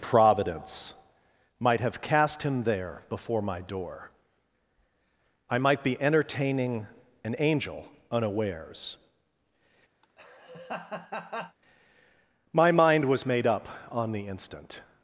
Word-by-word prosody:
Providence 105 -8 +3 0.6
might 120 -1 +4
have 120 0 -3
cast 150 0 +3
him 135 -5 -1
there 95 -7 -3
before 115 -2 -3
my 95 -4 -5
door. 90 0 -10 1.4
I 120 - +1
might 140 +2 +3
be 130 0 -1
entertaining 135 -6 +1 0.4
an 115 +2 -4
angel 150 -2 0 0.2
unawares. 105 -7 -3 3.6
My 165 +1 +7
mind 160 -4 +6
was 135 -1 +1
made 120 -2 +1
up - - +2 0.2
on 115 -2 -3
the 100 -1 -6
instant. 95 -2 -10
120 Hz, 95 wpm, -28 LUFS, 105-140 Hz, 3.6 s, My